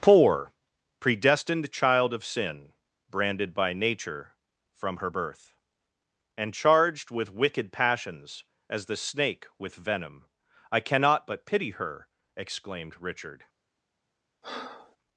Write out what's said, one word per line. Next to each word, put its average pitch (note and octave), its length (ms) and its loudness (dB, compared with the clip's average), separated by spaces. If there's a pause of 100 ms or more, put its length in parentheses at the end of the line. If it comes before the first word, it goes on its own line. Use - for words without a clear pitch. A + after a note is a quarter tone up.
"Poor, A2+ 500 8 (480)
predestined C#3+ 720 2
child B2+ 400 2
of A2+ 140 -8
sin, D2+ 480 -6 (380)
branded G2 420 -2
by F#2+ 180 0
nature F#2 640 -6 (400)
from F#2+ 240 -6
her F2+ 140 -4
birth, E2 480 -8 (800)
and G#2+ 160 -6
charged D#3+ 580 2
with A2+ 220 -4
wicked A2+ 400 -2
passions, G2+ 720 -4 (240)
as G#2 160 -6
the G#2+ 100 -4
snake C3+ 520 -4 (100)
with F#2+ 180 -10
venom, E2+ 540 -6 (420)
I A2+ 80 0
cannot C#3+ 480 2
but G#2 180 -8
pity F#3 260 -2
her!" D#2+ 360 -10 (300)
exclaimed F#2 640 -10
Richard. E2+ 420 -12 (1700)